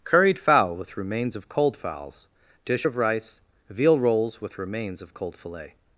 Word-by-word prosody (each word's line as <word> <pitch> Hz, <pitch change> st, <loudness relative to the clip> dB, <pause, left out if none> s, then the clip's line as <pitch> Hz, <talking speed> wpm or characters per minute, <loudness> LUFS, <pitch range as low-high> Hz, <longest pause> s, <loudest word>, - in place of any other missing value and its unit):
Curried 190 Hz, 0 st, +5 dB
fowl 100 Hz, -, +5 dB
with 90 Hz, 0 st, -12 dB
remains 110 Hz, +5 st, -4 dB
of 100 Hz, -3 st, -12 dB
cold 145 Hz, -1 st, +1 dB
fowls, 70 Hz, -1 st, -11 dB, 0.4 s
dish 125 Hz, +2 st, -1 dB
of 150 Hz, -6 st, -1 dB
rice, 110 Hz, -1 st, -1 dB, 0.3 s
veal 145 Hz, +9 st, +4 dB
rolls 115 Hz, -2 st, +1 dB
with 105 Hz, -2 st, -11 dB
remains 95 Hz, -1 st, -7 dB
of -, -, -19 dB
cold -, -, -9 dB
fillet. 85 Hz, -3 st, -14 dB
110 Hz, 170 wpm, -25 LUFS, 95-125 Hz, 0.4 s, Curried